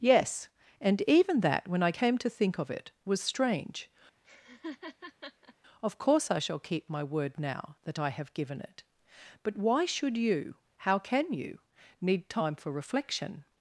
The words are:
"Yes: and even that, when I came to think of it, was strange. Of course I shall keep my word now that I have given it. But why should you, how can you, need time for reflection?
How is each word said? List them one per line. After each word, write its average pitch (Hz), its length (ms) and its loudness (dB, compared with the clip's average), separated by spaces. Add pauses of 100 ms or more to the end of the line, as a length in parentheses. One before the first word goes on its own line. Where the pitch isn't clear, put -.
"Yes: - 460 4 (300)
and 202 280 2
even 330 340 6
that, 160 260 2
when 180 160 2
I 175 80 4
came 240 300 2
to 240 100 -2
think 190 280 0
of - 140 -4
it, - 220 -10 (120)
was 196 160 0
strange. - 720 -2 (1900)
Of 214 160 -4
course 294 320 2
I 170 80 2
shall 151 180 -4
keep - 320 -6
my 151 140 -4
word 143 360 -4
now 147 440 -6
that 160 160 -8
I 147 100 -2
have 139 240 -8
given 139 300 -8
it. - 220 -18 (600)
But 208 140 -4
why 233 260 2
should 277 320 -2
you, 220 400 0 (220)
how 196 200 2
can 269 360 -2
you, - 260 -8 (400)
need 180 300 0
time 156 260 -2
for 151 160 -10
reflection? - 720 -6 (160)